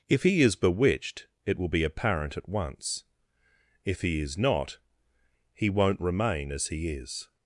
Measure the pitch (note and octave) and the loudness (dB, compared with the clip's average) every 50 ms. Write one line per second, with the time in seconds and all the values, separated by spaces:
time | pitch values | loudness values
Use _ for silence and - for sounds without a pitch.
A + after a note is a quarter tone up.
0 | _ _ D3+ C3 - F#3 G3+ E3+ C#3 A2+ - _ - F#2 F2 G2 C3+ B2 D2+ C2 | _ _ 0 4 4 4 6 6 4 4 4 _ 2 2 4 4 4 2 2 2
1 | - - - - - _ _ _ _ G2+ G2 - F#2 E2 D#2+ E2 D#2+ D2+ - - | -4 -12 -12 -14 -18 _ _ _ _ -4 -2 -2 -2 0 0 0 0 0 -2 -2
2 | - A2+ F#2+ D#2 D2+ D2 - - - - F#2+ G#2+ F2 C#2 - _ - - - - | -2 0 0 0 -2 -4 -6 -10 -8 -4 -4 -4 -4 -4 -8 _ -8 -8 -8 -8
3 | _ _ _ _ _ _ _ _ _ _ _ _ _ _ _ _ _ G2+ F#2 - | _ _ _ _ _ _ _ _ _ _ _ _ _ _ _ _ _ -6 -4 -2
4 | - F2+ D#2+ D2+ D2+ C#2 C#2+ F2+ A#2 C#3 A2 D2 C2+ - - _ _ _ _ _ | -2 0 0 0 -2 -4 -4 -2 0 0 2 0 -2 -4 -10 _ _ _ _ _
5 | _ _ _ _ _ _ _ _ _ _ _ - A2 G#2 F#2+ G2+ G2 G2 G2 - | _ _ _ _ _ _ _ _ _ _ _ -2 -2 0 2 4 2 2 2 0
6 | E2+ F2+ F2 F#2+ A2 A2+ F2 D2 C#2+ C#2 C#2 C#2 - - - D#2 E2 E2 D2 C2+ | -2 -2 0 0 0 0 0 -2 -4 -6 -6 -6 -6 -6 -4 -4 -4 -4 -4 -6
7 | B1+ - - - - _ _ _ _ | -8 -12 -12 -14 -14 _ _ _ _